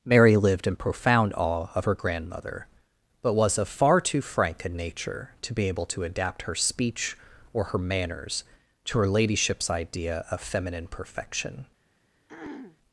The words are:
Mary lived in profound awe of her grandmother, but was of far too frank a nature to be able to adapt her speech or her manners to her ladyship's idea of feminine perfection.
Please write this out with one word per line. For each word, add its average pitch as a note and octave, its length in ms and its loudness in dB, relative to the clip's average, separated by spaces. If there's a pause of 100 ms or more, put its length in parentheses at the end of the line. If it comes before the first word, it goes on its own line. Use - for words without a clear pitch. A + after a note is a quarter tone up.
Mary A#2 320 8
lived F#2+ 300 4
in F#2 100 0
profound A2+ 600 2
awe E2+ 400 -2
of F#2+ 100 0
her G2+ 120 2
grandmother, - 720 -6 (540)
but A#2 120 0
was G#2+ 260 4
of G2+ 80 0
far E3 340 4
too D3 200 -2
frank - 440 -2
a F#2 40 -4
nature E2+ 600 -8 (120)
to - 100 -10
be G#2+ 140 0
able F2 200 -2
to F#2 180 -6
adapt F2+ 380 -4
her E2+ 120 -6
speech - 640 -2 (360)
or G#2+ 120 -2
her - 140 -2
manners F2+ 680 -4 (400)
to - 140 0
her G2 100 4
ladyship's G#2+ 600 2
idea E2 600 -4
of F2+ 100 -4
feminine F2 460 -6
perfection. - 800 -10 (1300)